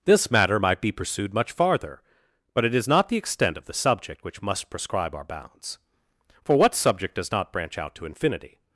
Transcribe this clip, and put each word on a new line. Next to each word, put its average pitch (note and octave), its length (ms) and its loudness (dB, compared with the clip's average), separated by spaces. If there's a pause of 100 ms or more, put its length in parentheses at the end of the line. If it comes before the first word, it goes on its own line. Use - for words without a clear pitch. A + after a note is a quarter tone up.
This G3+ 260 4
matter G#2 280 4
might F#2 220 2
be A2 100 0
pursued G2 420 -6
much A2+ 180 -2
farther; E3+ 500 0 (520)
but A#2 120 2
it A#2 80 0
is B2 140 0
not E3 220 4
the A#3 80 0
extent F#2 400 -2
of - 80 -16
the - 80 -14
subject - 500 -2
which - 180 -12
must G2+ 280 -4
prescribe E2+ 440 -4
our D2 100 -12
bounds, - 540 -14 (680)
for D3 120 4
what G#3 180 6
subject G2 420 0
does F#2 160 -4
not G2 220 -4
branch E2+ 240 -6
out D2+ 180 -8
to F2 100 -12
infinity? E2 560 -6 (140)